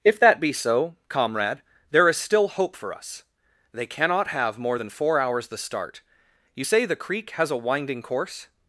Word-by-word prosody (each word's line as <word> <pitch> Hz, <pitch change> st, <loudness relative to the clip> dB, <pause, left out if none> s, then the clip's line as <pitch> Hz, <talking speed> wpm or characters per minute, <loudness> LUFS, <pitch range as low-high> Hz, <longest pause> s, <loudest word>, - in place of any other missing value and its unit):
"If 210 Hz, 0 st, +6 dB
that 230 Hz, -2 st, +9 dB
be 150 Hz, -2 st, 0 dB
so, 130 Hz, +8 st, 0 dB
comrade, 110 Hz, -2 st, -1 dB, 0.3 s
there 175 Hz, -, +8 dB
is 165 Hz, -, +2 dB
still 210 Hz, -1 st, +3 dB
hope 190 Hz, -2 st, -3 dB
for -, -, -9 dB
us. -, -, -12 dB, 0.5 s
They 120 Hz, +1 st, -5 dB
cannot 175 Hz, -, +1 dB
have 110 Hz, -, -1 dB
more 120 Hz, 0 st, -2 dB
than 115 Hz, -3 st, -8 dB
four 150 Hz, +8 st, +1 dB
hours 120 Hz, -2 st, -1 dB
the -, -, -11 dB
start. -, -, -7 dB, 0.5 s
You 135 Hz, -, -5 dB
say 220 Hz, -, +4 dB
the -, -, -1 dB
creek 200 Hz, +4 st, -6 dB
has 160 Hz, -2 st, -1 dB
a -, -, 0 dB
winding 130 Hz, +1 st, -3 dB
course?" -, -, -6 dB
150 Hz, 195 wpm, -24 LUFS, 120-185 Hz, 0.5 s, that